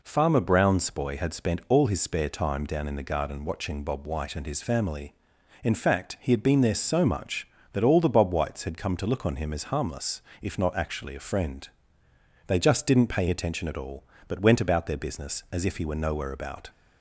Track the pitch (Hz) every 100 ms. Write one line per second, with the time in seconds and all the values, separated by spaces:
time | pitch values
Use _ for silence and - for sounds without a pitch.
0 | - 151 160 151 87 92 98 95 - -
1 | 69 71 87 - 90 85 - 135 135 92
2 | - 82 73 - 78 71 76 76 73 71
3 | 69 73 71 71 76 - - 73 73 69
4 | 76 78 71 78 73 71 - 117 98 73
5 | 73 _ _ _ _ - 120 107 170 90
6 | - - - 117 135 139 120 98 - 160
7 | 156 73 - - - _ _ 101 117 170
8 | 160 117 92 85 73 - - 78 98 87
9 | 98 131 85 69 76 76 - 139 107 69
10 | - - _ - 104 - 90 92 82 -
11 | 69 69 - 101 78 67 - _ _ _
12 | _ _ _ _ - 92 156 127 - 127
13 | 117 - 90 87 85 82 82 73 67 69
14 | _ - - 87 104 117 92 85 - 71
15 | 71 - 71 - - 87 92 - 78 76
16 | 78 76 69 67 69 - - _ _ _